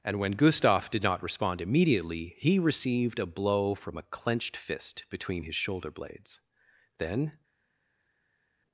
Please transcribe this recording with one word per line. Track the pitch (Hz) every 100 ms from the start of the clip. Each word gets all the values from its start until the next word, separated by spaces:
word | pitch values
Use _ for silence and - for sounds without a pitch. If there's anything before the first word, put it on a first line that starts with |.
and | 107 101
when | 98
Gustav | 101 151 151 123 95 -
did | 110
not | 98 90
respond | 87 - 98 90
immediately, | 87 143 175 104 82 82 82 -
he | 151 196
received | 165 - 131 123 120 113
a |
blow | 92 82 101 101 101
from | 101 - -
a |
clenched | - - 120 117 - -
fist | - - - - -
between | - - 90
his | 78
shoulder | - - 92 78
blades. | 80 76 - - - _ _ _ _ _ _
Then | 80 107 151 - _ _ _ _ _ _ _ _ _ _ _ _ _